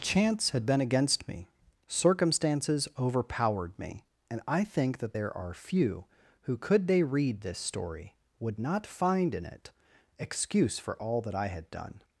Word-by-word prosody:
Chance 215 +3 +3
had 125 -5 -2
been 135 +2 +4
against 135 +2 +3
me, 90 -2 -11 0.4
circumstances 155 -5 +3
overpowered 115 -7 -1
me, - - -11 0.3
and 115 -1 -6
I 165 +8 +2
think 150 - -1
that 115 -1 -7
there 105 -1 -4
are 90 -2 -8
few 150 - -1 0.4
who, 125 - -3
could 195 - +3
they 185 -2 +5
read 135 -7 0
this 90 -4 -7
story, 85 -3 -6 0.2
would 110 -1 -5
not 190 - -2
find 180 -2 +1
in 85 - -6
it - - -15 0.5
excuse - - +1
for - - -7
all 115 +2 -1
that 105 -3 -7
I 100 +1 -1
had 80 -3 -11
done. - - -12
130 Hz, 160 wpm, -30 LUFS, 105-170 Hz, 0.5 s, they